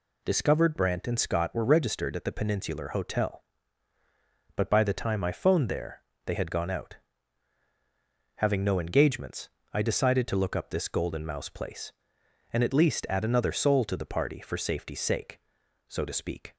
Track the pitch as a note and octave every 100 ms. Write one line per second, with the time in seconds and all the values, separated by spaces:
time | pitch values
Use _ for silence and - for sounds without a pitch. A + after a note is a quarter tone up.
0 | _ _ - G2 - D3+ E3 D3+ F#2 F2+
1 | - A#2 - E2+ E2+ A#2 A2+ D#3+ B2+ -
2 | C#2+ E2+ - - G#2+ G2+ - D#2 C#2+ G2+
3 | - - A2+ - _ _ _ _ _ _
4 | _ _ _ _ _ - G2 G#2+ G2+ -
5 | A2+ G#2+ F2+ - F#3 F#3 A2+ C#2 A1+ -
6 | _ _ - F2+ F2 E2+ F2 F2+ - -
7 | _ _ _ _ _ _ _ _ _ _
8 | _ _ _ - G#2+ G2 G2+ F#2+ E2 C3
9 | D3+ - C2+ - - _ _ G#2+ G#2+ -
10 | C3 B2+ A#2+ G2 F#2+ F#2+ - E2+ - F#2
11 | E2+ D#2+ D#2+ D2 - - - - - _
12 | _ _ _ _ _ A#2 A#2+ C3+ E3 -
13 | - F#2+ A2 A#2+ F2+ - C#3+ C#3 A2+ F2
14 | - E2+ C2+ - - F2 - - - C#2+
15 | - G2+ - - _ _ _ _ _ -
16 | D2 - - - -